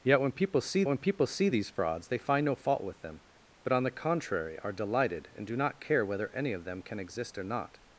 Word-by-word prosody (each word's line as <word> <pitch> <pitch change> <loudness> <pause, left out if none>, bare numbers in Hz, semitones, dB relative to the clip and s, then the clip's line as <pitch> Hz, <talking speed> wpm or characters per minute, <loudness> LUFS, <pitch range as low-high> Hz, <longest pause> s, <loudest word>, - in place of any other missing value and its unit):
Yet 135 +1 +7
when 135 -1 +2
people 195 +7 +2
see 190 +1 +3
when 140 - +3
people 195 +7 +2
see 195 +1 +3
these 105 - +2
frauds, 80 +1 -2
they 125 - 0
find 140 +4 +2
no 140 -2 +3
fault 140 +3 +1
with - - -9
them - - -12 0.4
but - - +2
on 125 - +5
the 130 - +2
contrary 130 - -2
are - - -3
delighted, - - 0
and 105 - -9
do 115 +2 -4
not 145 +2 0
care 155 - +3
whether 100 +1 -3
any 135 +1 -1
of 90 -5 -6
them 90 0 -7
can 110 - -8
exist 100 +6 -7
or - - -5
not. 95 - -5
125 Hz, 250 wpm, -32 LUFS, 100-145 Hz, 0.4 s, Yet